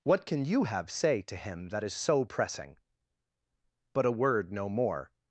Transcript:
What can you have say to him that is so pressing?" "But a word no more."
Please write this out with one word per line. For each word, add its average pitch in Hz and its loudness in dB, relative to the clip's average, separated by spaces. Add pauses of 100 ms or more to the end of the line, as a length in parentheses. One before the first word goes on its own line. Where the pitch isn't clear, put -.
What 190 4
can 143 0
you 220 2
have 98 -2
say 135 2
to - -12
him 90 -10
that 104 -4
is 104 -4
so 139 2
pressing?" 76 -4 (1160)
"But 127 2
a 123 4
word 113 0
no 101 -4
more." 101 -2 (180)